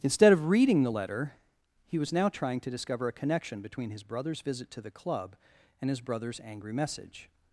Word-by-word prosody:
Instead 195 +10 +9
of 160 -3 +2
reading 220 - +7
the 125 -3 +2
letter, 115 +7 -4 0.5
he 170 - -3
was 150 +1 -2
now 185 +4 +4
trying 130 -9 -3
to 130 - -7
discover 125 0 -3
a - - -5
connection 140 -6 -3
between 110 +2 -8
his 105 -1 -12
brother's 130 +8 -5
visit 125 -3 -6
to - - -11
the - - -14
club - - -6 0.5
and 135 - -1
his 135 -3 -2
brother's 120 -1 -6
angry 105 -1 -12
message. 145 +3 -5
130 Hz, 200 wpm, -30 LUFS, 115-155 Hz, 0.5 s, Instead